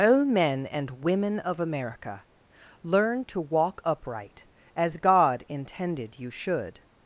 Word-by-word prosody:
O 260 +6 +7
men 160 - +2
and 135 -2 -7
women 200 +5 +1
of 180 -4 -4
America, 120 - -6 0.6
learn 215 +8 +2
to 200 - -6
walk 160 +3 0
upright, 125 - -5 0.3
as 170 +1 +1
God 180 -8 +5
intended 140 - -7
you 125 -2 -10
should. - - -4
165 Hz, 130 wpm, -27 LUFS, 135-185 Hz, 0.6 s, O